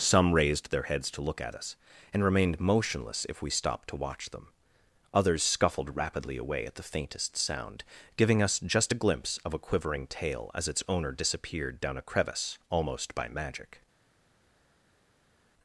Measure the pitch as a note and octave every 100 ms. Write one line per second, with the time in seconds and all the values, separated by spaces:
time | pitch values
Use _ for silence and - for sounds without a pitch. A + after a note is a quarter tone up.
0 | - G2 F2+ E2 D2 D2 - C#2+ - C#2
1 | - - D2 - A#1+ - - - _ -
2 | - G2+ G2 F#2+ F2+ E2 F2+ A2 G#2+ -
3 | A1+ - - - D2+ - D#2 A#1 - D2
4 | C#2 C2+ - A1 - _ _ _ _ _
5 | _ G2+ F2+ D#2+ - - F2+ - C#2+ D2
6 | D#2 - C2+ B1+ C2 C#2+ A1+ - - D#2
7 | C#2 - - - - C#2+ - - - -
8 | - - A2 G#2+ G2+ - F#2 A2 - B2
9 | G#2+ D2+ - - E2+ D#2 - F#2 D#2+ D2
10 | C2 - D#2+ C2 G1+ - D#2+ C#2+ - F#2
11 | D2 C2+ D#2+ - - E2 C2+ C2 C#2 C2
12 | - G#2+ D2 - - - _ E2+ D2+ B1+
13 | - - A#1 D2 D2 - - - _ _
14 | _ _ _ _ _ _ _ _ _ _
15 | _ _ _ _ _ _